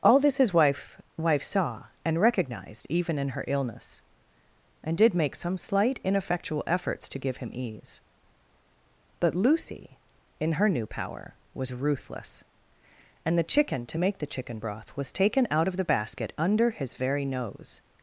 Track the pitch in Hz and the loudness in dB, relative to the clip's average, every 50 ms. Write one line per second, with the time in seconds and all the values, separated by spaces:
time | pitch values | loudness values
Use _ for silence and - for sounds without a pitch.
0 | - 202 247 277 254 294 262 - 269 202 170 170 151 143 139 - - - - - | 8 8 6 8 6 4 6 4 4 4 6 4 4 4 2 0 -8 -14 -18 -20
1 | - _ _ - 160 165 156 143 - - - 202 170 127 113 104 - - _ _ | -20 _ _ -2 2 2 2 2 2 2 2 2 2 0 -4 -8 -12 -18 _ _
2 | _ 165 160 165 190 240 - - 160 123 117 98 - - 107 - - - - 175 | _ 0 2 4 4 4 4 2 -2 -2 -4 -8 -8 -8 -8 -8 -4 -2 -2 0
3 | 170 175 156 143 139 139 120 - - - 139 139 135 120 104 - - - - - | 0 0 -2 -2 -2 -2 -4 -4 -2 -2 0 0 0 -2 -4 -6 -6 -6 -6 -8
4 | _ _ _ _ _ _ _ _ _ _ _ _ _ _ _ _ - 156 165 160 | _ _ _ _ _ _ _ _ _ _ _ _ _ _ _ _ -4 -4 2 4
5 | 214 226 175 175 156 - - - - 175 190 180 - - 196 196 208 254 262 - | 4 4 4 2 0 0 -2 -4 -4 -2 -2 -2 -2 0 2 2 2 2 0 -2
6 | - 185 202 196 - - 180 170 - - 160 147 - - 165 180 - - - - | -2 0 0 0 0 -2 -4 -4 -2 -4 -4 -4 0 0 -2 -2 0 -4 -4 -4
7 | - - - 135 - 135 127 - 131 113 - 123 131 113 107 107 - - - - | -4 -6 -4 -4 -4 -4 -4 -4 -8 -8 -6 -6 -6 -6 -8 -10 -8 -8 -8 -8
8 | _ _ _ _ _ _ _ _ _ _ _ _ _ _ _ _ _ _ _ _ | _ _ _ _ _ _ _ _ _ _ _ _ _ _ _ _ _ _ _ _
9 | _ _ _ _ 175 165 - 175 196 262 320 330 - - - - - - - _ | _ _ _ _ 0 2 2 2 4 4 2 2 0 -4 -6 -8 -14 -20 -20 _
10 | _ _ _ _ _ _ _ _ 156 160 160 143 202 214 175 123 110 - - - | _ _ _ _ _ _ _ _ -2 -2 2 2 2 2 2 0 -2 -4 -6 -6
11 | 92 95 - - - - - _ _ _ _ 127 131 127 127 123 135 147 147 - | -6 -6 -6 -10 -12 -14 -18 _ _ _ _ -6 -4 -4 -4 -2 0 0 0 -2
12 | - - - - - - - - - _ _ _ _ _ _ _ _ _ _ - | -4 -10 -10 -6 -4 -6 -6 -6 -8 _ _ _ _ _ _ _ _ _ _ -20
13 | - _ _ _ _ 165 170 170 160 - - 294 294 - 160 123 120 - - 165 | -20 _ _ _ _ 0 2 2 0 2 2 2 2 2 -2 -4 -4 -4 -2 0
14 | 175 196 196 _ 151 - - - 123 - 117 110 107 110 104 110 107 - - - | 0 0 0 _ -8 -6 -6 -8 -6 -6 -8 -6 -4 -6 -6 -6 -10 -10 -6 -2
15 | 139 - - - 190 208 - 269 247 - 151 156 165 185 180 175 180 - 143 110 | -2 -2 2 2 2 2 4 2 2 2 2 2 2 2 0 -2 0 2 2 0
16 | 107 - - - 117 101 - - 160 185 208 214 233 240 220 - 143 120 - - | 0 -2 -4 -4 -6 -6 -2 0 0 2 4 4 2 2 0 -2 -4 -4 -2 -2
17 | 131 131 143 143 139 135 135 127 123 101 - - - - - - _ _ _ _ | -2 -2 0 -2 -2 -2 -4 -4 -4 -6 -8 -10 -10 -10 -10 -10 _ _ _ _